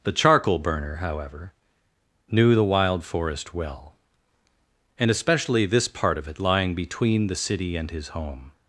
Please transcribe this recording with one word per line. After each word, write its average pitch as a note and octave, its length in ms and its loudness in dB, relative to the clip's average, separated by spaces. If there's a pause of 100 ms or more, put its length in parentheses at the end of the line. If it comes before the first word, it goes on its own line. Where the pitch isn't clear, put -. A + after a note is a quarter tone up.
The G#2 80 0
charcoal C3+ 460 4
burner, D#2 380 -4
however, D#2 580 -10 (760)
knew A#2 240 6
the A2 80 4
wild F#2+ 420 2
forest D#2+ 480 -6
well, D#2 440 -8 (1000)
and A2+ 140 2
especially A#2 560 2
this A#2 200 2
part E2 300 -2
of C#2+ 100 -8
it D#2 140 -12
lying F#2 340 2
between G#2+ 520 0
the G#2 100 -2
city F2+ 400 -4
and D#2+ 140 -4
his D#2+ 180 -8
home. C#2 440 -10 (160)